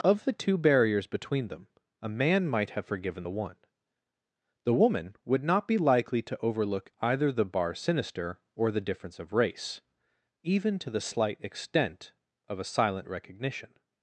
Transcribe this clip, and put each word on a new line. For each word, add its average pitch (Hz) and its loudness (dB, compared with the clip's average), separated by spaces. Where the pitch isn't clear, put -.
Of 202 4
the 262 0
two 196 0
barriers 123 4
between 127 -4
them 82 -12
a 113 -6
man 156 0
might 113 0
have - -6
forgiven 92 -6
the 87 -6
one; 98 -6
the 120 0
woman 123 2
would 131 0
not 180 0
be 226 2
likely 123 2
to - -8
overlook 107 -2
either 135 0
the 113 0
bar 87 -2
sinister 92 -4
or 113 0
the 104 -2
difference 95 -6
of 87 -12
race, - 0
even 196 -2
to - -6
the 107 4
slight 107 0
extent - -2
of 95 -6
a 92 -4
silent 101 0
recognition. 98 -10